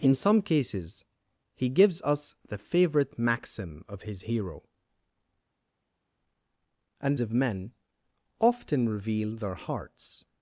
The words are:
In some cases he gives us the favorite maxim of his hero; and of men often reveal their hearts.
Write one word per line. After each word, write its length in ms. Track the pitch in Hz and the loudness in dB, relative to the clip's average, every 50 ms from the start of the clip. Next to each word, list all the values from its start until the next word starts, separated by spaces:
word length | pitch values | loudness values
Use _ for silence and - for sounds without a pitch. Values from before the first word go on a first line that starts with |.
In 140 | - 135 135 | 6 4 4
some 260 | - - 196 214 220 | 4 4 4 4 4
cases 640 | 185 - 160 151 127 - - 95 85 101 - - - _ _ _ _ _ _ _ _ _ _ | 4 2 2 2 2 0 -4 -6 -6 -8 -12 -14 -16 _ _ _ _ _ _ _ _ _ _
he 160 | _ 127 127 | _ -2 0
gives 320 | 131 160 196 202 165 - | 6 6 4 4 4 -2
us 320 | - 143 147 147 - - - _ _ | 0 0 0 0 -2 -12 -14 _ _
the 100 | - 104 | -8 -8
favorite 640 | 101 - - - 175 180 165 143 151 139 - - - | -8 -6 -2 2 2 2 4 4 2 0 0 -2 -2
maxim 680 | 117 120 117 117 - - - - 98 85 78 71 - | 0 0 0 0 -4 -8 -8 -6 -8 -8 -8 -12 -12
of 140 | - 101 98 | -12 -12 -10
his 220 | - 107 104 92 - | -8 -8 -8 -8 -4
hero; 400 | 110 117 113 101 90 76 - _ _ _ _ _ _ _ _ _ _ _ _ _ _ _ _ _ _ _ _ _ _ _ _ _ _ _ _ _ _ _ _ _ _ _ _ _ _ _ _ _ _ _ _ _ _ _ _ | -2 -2 -2 -2 -4 -8 -10 _ _ _ _ _ _ _ _ _ _ _ _ _ _ _ _ _ _ _ _ _ _ _ _ _ _ _ _ _ _ _ _ _ _ _ _ _ _ _ _ _ _ _ _ _ _ _ _
and 180 | - 139 143 135 | -2 0 0 2
of 140 | 120 107 113 | 0 0 2
men 400 | 123 135 123 101 95 92 113 _ _ _ _ _ _ _ _ _ _ _ _ _ _ | 2 2 2 0 -4 -6 -10 _ _ _ _ _ _ _ _ _ _ _ _ _ _
often 480 | 220 240 240 240 - - 156 131 120 | 2 2 2 0 -4 -2 0 2 2
reveal 480 | 113 107 104 98 110 110 107 107 107 113 | 0 0 -2 -2 -2 -2 0 0 -2 -4
their 200 | 110 110 98 92 | -4 -4 -6 -6
hearts. 680 | 95 - - 143 104 73 - _ - - - - - - _ _ _ | -6 -6 -6 -6 -6 -6 -10 _ -14 -14 -12 -12 -14 -16 _ _ _